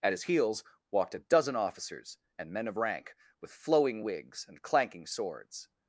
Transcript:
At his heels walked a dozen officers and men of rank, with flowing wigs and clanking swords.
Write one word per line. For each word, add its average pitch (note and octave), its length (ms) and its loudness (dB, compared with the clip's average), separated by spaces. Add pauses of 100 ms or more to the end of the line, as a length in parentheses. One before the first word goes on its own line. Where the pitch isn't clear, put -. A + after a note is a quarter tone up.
At G2 100 2
his F#2 120 -4
heels B2+ 400 2 (280)
walked G2 240 2
a F#2 40 -8
dozen C#3+ 360 4
officers F#2 640 -6 (200)
and E2 140 -10
men A2 160 -4
of G#2 120 -4
rank, G#2+ 380 -4 (260)
with - 100 -14
flowing C#3 540 2
wigs E2+ 440 -8
and E2+ 140 -20
clanking A#2+ 460 0
swords. D#2+ 640 -8 (200)